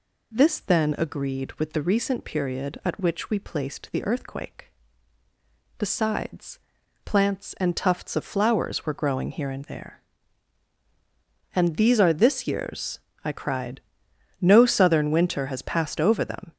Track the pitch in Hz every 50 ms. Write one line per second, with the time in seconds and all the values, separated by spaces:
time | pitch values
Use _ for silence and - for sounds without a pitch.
0 | _ _ _ _ _ _ 220 220 277 330 - - _ - 180 165 156 151 151 -
1 | 165 147 - 143 139 135 135 135 131 - - - 160 - - 156 143 175 208 233
2 | - - 262 - - - - 151 143 131 131 131 139 165 - - _ 190 - -
3 | 185 175 165 - - - 214 202 _ - - 151 131 135 - - - - - -
4 | - - 240 254 - - - - - - _ - - _ _ _ _ _ _ _
5 | _ _ _ _ _ _ _ _ _ _ _ _ _ _ _ - 202 - - -
6 | 220 220 214 - - - - - - - - _ _ _ _ _ _ _ _ _
7 | _ - - 202 196 202 196 - - - - - 185 180 170 - - 190 175 -
8 | - - - 151 - - - 196 208 233 233 190 - - - - - - 143 -
9 | - 143 135 131 131 139 - - 143 135 135 135 139 - 139 - - - - _
10 | _ _ _ _ _ _ _ _ _ _ _ _ _ _ _ _ _ _ _ _
11 | _ _ _ _ _ _ _ _ _ _ _ 185 175 170 156 165 214 233 247 214
12 | 196 170 160 156 202 277 - - - 156 120 76 - - - - - - - -
13 | _ _ _ _ _ 156 143 - - 147 135 131 123 127 131 - _ _ _ _
14 | _ _ _ _ _ _ _ _ 185 175 202 226 247 240 - - 190 175 165 156
15 | 151 147 151 165 175 180 - 147 135 139 139 131 - - - 170 156 - - -
16 | 151 190 226 185 123 - - - - 170 -